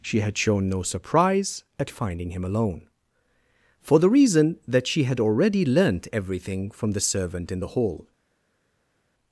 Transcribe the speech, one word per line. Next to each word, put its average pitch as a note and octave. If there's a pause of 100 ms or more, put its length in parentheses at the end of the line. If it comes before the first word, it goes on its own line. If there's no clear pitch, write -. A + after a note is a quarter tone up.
She A2+
had G#2
shown G2+
no F#2+
surprise F#3 (140)
at -
finding F2
him F2+
alone, G2 (920)
for D#3
the F3
reason F3+ (100)
that B2+
she D#3
had B2
already D#3+
learnt C3
everything F#2+
from G#2+
the G2
servant F2+
in F#2
the F#2
hall. G2+ (1300)